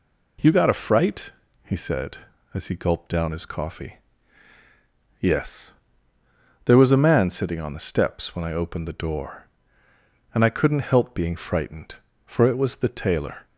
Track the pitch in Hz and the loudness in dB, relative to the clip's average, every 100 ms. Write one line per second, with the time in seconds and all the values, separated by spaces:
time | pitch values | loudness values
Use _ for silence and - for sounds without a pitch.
0 | _ _ _ - 151 180 170 101 - 110 | _ _ _ 2 4 4 2 0 2 2
1 | 190 - - _ _ _ _ 95 - 69 | 2 -4 -16 _ _ _ _ -6 -4 -6
2 | 69 - - _ _ - - 90 92 85 | -6 -12 -20 _ _ -10 -8 -4 -2 -2
3 | _ 85 82 80 - - 78 - 65 - | _ -2 -2 -6 -8 -6 -8 -8 -16 -16
4 | _ _ _ _ _ - _ _ _ _ | _ _ _ _ _ -20 _ _ _ _
5 | _ _ 92 73 - - - _ _ _ | _ _ 0 0 -2 -14 -16 _ _ _
6 | _ _ _ _ _ _ - 123 127 135 | _ _ _ _ _ _ 4 6 8 6
7 | 156 147 92 - 90 82 76 73 - - | 4 4 2 -2 -6 -6 -8 -8 -6 -2
8 | 87 - - - 82 80 85 85 82 78 | -2 -2 -10 -8 -6 -4 -4 -6 -10 -8
9 | 82 76 69 - _ _ _ _ _ _ | -6 -6 -8 -16 _ _ _ _ _ _
10 | _ _ _ 117 113 - 151 147 - 127 | _ _ _ 2 2 2 0 0 2 2
11 | 117 - 85 82 - 85 73 80 - - | 2 -4 -4 -4 -2 -2 -2 -10 -16 -20
12 | _ _ _ - 120 123 135 - 127 - | _ _ _ 2 2 2 -2 -2 -4 -2
13 | 101 82 71 - _ | -2 -2 -2 -12 _